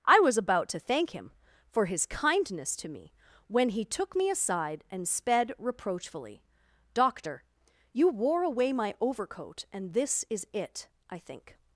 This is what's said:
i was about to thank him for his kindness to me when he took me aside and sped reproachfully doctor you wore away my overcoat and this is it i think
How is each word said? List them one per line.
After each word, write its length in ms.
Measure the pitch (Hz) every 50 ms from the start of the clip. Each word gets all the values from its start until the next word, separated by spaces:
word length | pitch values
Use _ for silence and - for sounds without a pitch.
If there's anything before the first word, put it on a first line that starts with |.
| _
i 140 | - 330 440
was 180 | 381 277 220
about 300 | 220 196 - 190 175 - -
to 100 | - 165
thank 320 | - - 247 302 349 -
him 200 | - 165 92 - - _ _ _ _ _ _ _
for 160 | - 233 208
his 200 | 170 185 156 -
kindness 720 | _ - - - 302 330 403 359 - 190 160 131 - -
to 120 | - - 160
me 240 | 147 98 80 78 _ _ _ _ - - _
when 220 | _ 202 247 254 240
he 160 | 190 226 214
took 300 | _ - - 392 - -
me 140 | 370 381 392
aside 540 | 381 - - - 185 175 160 151 156 151 - _
and 180 | 190 190 180
sped 460 | - - - _ 247 240 240 240 226 -
reproachfully 840 | - 220 247 247 - - 208 180 175 - - - 156 123 104 104 - _ _ _ _ _ _ _ _ _ _ _
doctor 500 | 233 254 254 - - - 156 139 - _ _ _ _ _ _ _ _ _ _ _
you 160 | 233 320 370
wore 340 | 254 196 226 277 330 349 359
away 300 | 339 240 240 247 262 269
my 220 | 254 214 202 - _
overcoat 680 | 214 254 262 - 196 - - - 147 82 160 - - _
and 220 | - 196 190 180 165
this 320 | 233 285 277 - - - _
is 180 | 226 196 - _ -
it 340 | 208 170 - _ - - _ _ _ _ -
i 100 | 185 175
think 380 | _ - 135 117 _ - - _ _ _ _